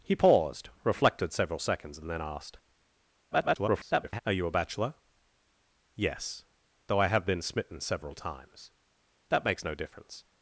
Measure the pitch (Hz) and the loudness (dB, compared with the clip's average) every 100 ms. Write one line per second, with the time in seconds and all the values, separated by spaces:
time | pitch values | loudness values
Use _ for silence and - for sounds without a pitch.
0 | - 190 185 113 76 - - - 113 - | 0 6 8 8 4 -6 -16 -2 0 4
1 | 131 - 87 - 87 80 - 90 76 73 | 4 4 -4 0 0 0 -2 -2 -4 -12
2 | 80 82 78 73 - - _ _ _ _ | -6 -6 -4 -8 -12 -20 _ _ _ _
3 | _ _ _ - - - 104 101 - 160 | _ _ _ 0 0 0 2 0 0 -2
4 | - - - 95 85 87 82 - 120 - | 0 -6 -2 0 2 0 -2 -2 -4 -4
5 | _ _ _ _ _ _ _ _ _ - | _ _ _ _ _ _ _ _ _ -2
6 | 92 - - - _ _ _ _ - 101 | -2 -2 -12 -12 _ _ _ _ -2 2
7 | 95 110 90 90 - 113 - 82 - 87 | 4 2 2 -2 -2 -6 -6 -10 -6 -6
8 | 73 71 85 69 69 - - _ _ _ | -6 -10 -10 -10 -16 -20 -20 _ _ _
9 | _ _ _ 160 113 92 82 76 - - | _ _ _ 0 0 -2 -4 -6 -8 -10
10 | - - _ _ | -20 -20 _ _